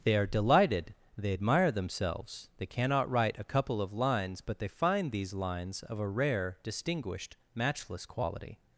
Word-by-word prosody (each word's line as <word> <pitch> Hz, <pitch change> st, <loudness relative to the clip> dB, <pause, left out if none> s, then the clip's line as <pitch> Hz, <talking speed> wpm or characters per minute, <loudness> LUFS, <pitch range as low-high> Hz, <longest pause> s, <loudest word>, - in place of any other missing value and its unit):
They 110 Hz, -, +5 dB
are 100 Hz, -1 st, +4 dB
delighted, 110 Hz, -, +5 dB, 0.2 s
they 105 Hz, -2 st, -1 dB
admire 130 Hz, -, +4 dB
themselves, 95 Hz, -, -4 dB
they -, -, -5 dB
cannot 130 Hz, +2 st, +1 dB
write 115 Hz, -4 st, +2 dB
a 105 Hz, -, -7 dB
couple 125 Hz, -1 st, 0 dB
of 100 Hz, 0 st, -4 dB
lines 105 Hz, -6 st, 0 dB
but 110 Hz, -3 st, -6 dB
they 105 Hz, -, -3 dB
find 170 Hz, -, +1 dB
these 100 Hz, -2 st, -4 dB
lines 95 Hz, 0 st, -5 dB
of 110 Hz, -2 st, -8 dB
a 105 Hz, -, -1 dB
rare, 100 Hz, -5 st, 0 dB
distinguished, 135 Hz, +8 st, -5 dB, 0.2 s
matchless -, -, -3 dB
quality. -, -, -6 dB
110 Hz, 165 wpm, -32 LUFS, 100-135 Hz, 0.2 s, They